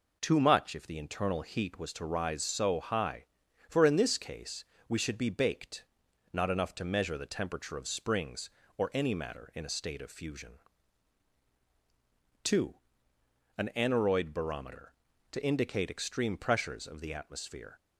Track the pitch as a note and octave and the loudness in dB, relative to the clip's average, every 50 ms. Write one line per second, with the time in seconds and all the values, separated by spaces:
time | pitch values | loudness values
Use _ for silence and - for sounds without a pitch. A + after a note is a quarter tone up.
0 | _ _ _ _ - - D#3+ D#3 C3 D3 C#3+ G2+ - - - D2+ - - E2 D#2 | _ _ _ _ 2 4 4 6 8 8 6 6 4 -2 -12 -12 -10 -8 -8 -8
1 | D2+ D2 - - G#2 G2 F2+ D#2+ D2 - - A#2 G#2 F2 - - E2+ - - - | -6 -8 -4 -2 0 0 0 0 -2 -4 -2 -2 -2 -2 -4 -8 -8 -8 -6 -6
2 | E2+ D#2+ E2+ E2+ E2 E2 D#2 D2 - - - - G#2+ G2+ F2+ D#2+ - - A2+ A2+ | -4 -2 0 0 0 0 -2 -2 -4 -4 -2 2 2 2 2 2 0 -2 0 0
3 | G#2+ E2 B1+ A#1+ - _ _ _ _ _ _ _ - _ - E3 D#3+ D3 D3 E3 | 0 -2 -4 -8 -16 _ _ _ _ _ _ _ -20 _ 8 8 8 10 10 6
4 | A#3+ A#3+ - - - - C2+ A1+ A#1 - - - - _ _ _ _ _ A#2 A2 | 4 4 2 -2 -4 -8 -10 -10 -10 -12 -12 -12 -14 _ _ _ _ _ 0 0
5 | - - G#2+ G#2+ B2 A#2 F#2+ - C3+ A2 - - - _ - - - _ _ _ | 2 0 0 0 0 -2 2 2 2 2 2 -2 -10 _ -14 -14 -14 _ _ _
6 | _ _ _ _ _ _ - F2 F2+ F#2 F#2 F#2+ F2+ - - - F#2+ F2 F#2+ G#2 | _ _ _ _ _ _ 0 0 2 2 2 0 0 -2 -2 -6 -4 0 0 0
7 | G2 F2 D#2+ C#2+ C#2 - - - G2+ F2 - D#2 - - D2 C#2 C#2+ - - - | 0 0 -2 -6 -6 -8 -4 -4 -4 -4 -4 -8 -8 -8 -8 -8 -6 -6 -8 -6
8 | _ A2+ A2 G2 E2 C2+ A#1+ - - - _ _ _ _ _ - - - - C3+ | _ 0 0 0 0 -4 -10 -12 -14 -14 _ _ _ _ _ 0 0 0 2 2
9 | C#3+ C3+ G#2+ E2+ C#2+ A#1+ A1+ A#1+ A#1+ - _ E2+ D#2 D2 - - - E2+ D2 C#2 | 2 2 2 0 -2 -4 -8 -12 -14 -10 _ -10 -6 -6 -6 -4 -4 -6 -6 -6
10 | C2+ - - - D#2+ D#2 C#2+ C2+ C#2 - A#1 - _ _ _ _ _ _ _ _ | -12 -14 -12 -10 -10 -8 -8 -10 -14 -16 -18 -20 _ _ _ _ _ _ _ _
11 | _ _ _ _ _ _ _ _ _ _ _ _ _ _ _ _ _ _ _ _ | _ _ _ _ _ _ _ _ _ _ _ _ _ _ _ _ _ _ _ _
12 | _ _ _ _ _ _ _ _ _ - G#3 F#3 G#2+ C2+ - _ _ _ _ _ | _ _ _ _ _ _ _ _ _ 2 2 2 2 0 -6 _ _ _ _ _
13 | _ _ _ _ _ _ _ _ _ _ _ - G2+ G#2 - A#2 A#2 B2+ B2+ A#2+ | _ _ _ _ _ _ _ _ _ _ _ -4 -4 -2 0 0 2 2 4 4
14 | G#2+ G2+ F#2+ F#2 F2 D#2 D2+ E2+ D#2+ D#2+ D#2 C#2+ C2+ B1+ - - - - _ _ | 4 4 4 4 2 0 -4 -4 -4 -2 -4 -6 -6 -10 -14 -16 -18 -20 _ _
15 | _ _ _ _ _ _ - - - C#3 C#3+ C3+ A#2+ - - G#2+ F2+ - - - | _ _ _ _ _ _ -8 -2 0 0 2 2 0 0 0 -2 -2 -2 -4 -8
16 | - - - - A#2+ A2+ G2 - - - A#2+ A2+ - - B1 - - - E2 D2+ | -8 -6 -2 0 0 0 0 -2 2 2 2 2 2 -6 -10 -10 -12 -12 -10 -10
17 | D#2+ D#2 D2+ D2+ C#2+ _ C#2+ - - - - C#2 A1+ G1+ - _ _ _ _ | -8 -8 -8 -8 -10 _ -12 -12 -12 -10 -12 -14 -14 -14 -18 _ _ _ _